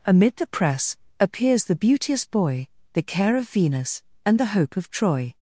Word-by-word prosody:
Amid 205 +4 +5
the 340 - -3
press 140 -8 -1 0.2
appears 240 +4 +2
the 185 - +1
beauteous 270 - +1
boy, 140 - -1 0.3
The 165 - 0
care 200 +9 +1
of 250 -3 -4
Venus, 140 - -1 0.2
and 215 +3 +4
the 220 -6 0
hope 155 -6 0
of 185 -2 -5
Troy. 135 - -1
195 Hz, 175 wpm, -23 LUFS, 155-230 Hz, 0.3 s, Amid